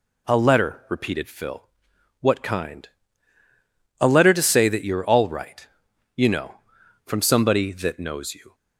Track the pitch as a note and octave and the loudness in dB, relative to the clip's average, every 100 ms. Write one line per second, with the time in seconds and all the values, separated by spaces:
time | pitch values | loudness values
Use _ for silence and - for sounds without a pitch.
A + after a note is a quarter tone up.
0 | _ _ - A#2+ A#2+ B2+ F2 - _ F2+ | _ _ -2 2 4 4 0 -6 _ -10
1 | - D#2 D2 - C#2+ C2+ _ _ _ _ | -6 -8 -10 -10 -12 -12 _ _ _ _
2 | _ _ C3 B2+ - G2+ D#2 C#2+ - _ | _ _ -2 -2 -4 -6 -8 -16 -20 _
3 | _ _ _ _ _ _ _ _ _ _ | _ _ _ _ _ _ _ _ _ _
4 | C3 C#3+ F3+ F3 D#3 B2 A2 G#2 G2 F#2 | 4 6 6 4 2 2 2 0 -4 -4
5 | F#2+ A#2+ G#2 D2+ C2 - - _ _ _ | 2 2 2 -6 -14 -20 -20 _ _ _
6 | _ - B2 E2+ C2 - _ _ _ _ | _ -2 0 0 -6 -18 _ _ _ _
7 | - G#2+ - A#2+ A2 G2+ G2 F2+ F2+ - | -8 -4 0 2 2 0 -2 -6 -6 -6
8 | E2+ D2 D2 - - _ _ | -10 -10 -12 -16 -20 _ _